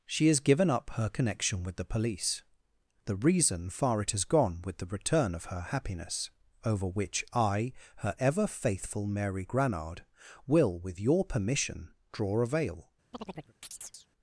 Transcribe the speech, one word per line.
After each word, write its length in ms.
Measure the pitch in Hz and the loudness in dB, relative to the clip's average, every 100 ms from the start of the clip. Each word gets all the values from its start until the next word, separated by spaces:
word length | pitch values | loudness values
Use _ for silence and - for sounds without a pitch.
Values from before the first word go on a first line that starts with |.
She 220 | - - 156 | -6 2 4
has 120 | 147 | 4
given 300 | - 139 190 | 6 6 6
up 220 | 123 - | 2 -2
her 180 | - 110 | -2 -2
connection 540 | - 120 95 - 95 | 0 0 0 -2 -2
with 140 | 90 90 | -4 -6
the 80 | |
police. 580 | 90 117 117 95 - - _ _ _ _ _ _ | -4 0 -2 -2 -2 -4 _ _ _ _ _ _
The 100 | - | -6
reason 540 | 98 139 185 - 87 92 | 2 4 6 2 2 -6
far 320 | - 135 107 | 0 2 2
it 100 | 101 | 0
has 120 | 101 | -2
gone 380 | - 160 110 85 | 4 4 4 0
with 140 | 92 - | -8 -8
the 80 | |
return 480 | 90 101 - 160 113 | -8 -6 0 2 2
of 120 | 85 | -2
her 160 | - 92 | -8 -8
happiness, 680 | 85 139 - 87 82 - - _ _ _ | -4 -4 -4 -6 -6 -6 -8 _ _ _
over 220 | 113 104 | -2 0
which 400 | 95 95 95 - - | -2 -2 -2 -4 -2
I, 400 | 123 107 101 123 - - - | 0 2 2 -2 -8 -20 -4
her 180 | 104 - | -4 2
ever 300 | 127 165 208 | 2 2 -2
faithful 580 | - 123 95 - 110 104 | 0 -2 -2 -4 -4 -2
Mary 400 | 101 101 95 90 | -2 -2 -4 -2
Granard, 580 | 123 139 87 80 87 - _ - - - | 0 0 -2 -6 -12 -16 _ -20 -18 2
will, 320 | 160 123 87 | 4 4 0
with 220 | 92 87 | -8 -2
your 240 | 110 175 | 2 2
permission, 720 | 185 117 98 143 - 80 82 _ _ | 2 -2 0 -2 -4 -8 -14 _ _
draw 300 | - 101 107 | -6 -2 0
a 40 | 120 | 0
veil. 460 | 156 123 82 - _ _ 247 220 - - _ - - - - _ _ | 0 -2 -6 -16 _ _ -14 -14 -14 -18 _ -18 -16 -16 -18 _ _